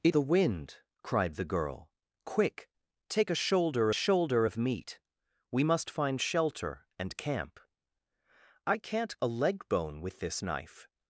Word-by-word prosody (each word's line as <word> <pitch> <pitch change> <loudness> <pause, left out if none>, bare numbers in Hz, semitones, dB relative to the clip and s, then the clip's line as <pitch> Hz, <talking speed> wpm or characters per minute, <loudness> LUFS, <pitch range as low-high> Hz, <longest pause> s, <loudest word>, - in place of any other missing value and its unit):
"It 165 0 +6
the 150 - +5
wind!" 140 - +2 0.2
cried - - +1
the - - -2
girl, - - -4 0.3
"Quick, - - 0 0.4
take 215 -3 +2
a 175 - +2
shoulder 160 - +3
shoulder 165 - +4
of 110 0 0
meat! 120 -3 -2 0.5
We 130 +3 +3
must 165 +1 +2
find 140 -4 -1
shelter 160 -1 0
and 90 0 -6
camp." 145 -5 -4 1.1
"I 200 +2 +3
can't 220 +1 -3
a 125 - +3
leg 145 +12 0
bone 75 -2 -1
with 95 +1 -8
this - - -3
knife!" - - -6
145 Hz, 145 wpm, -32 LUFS, 115-175 Hz, 1.1 s, It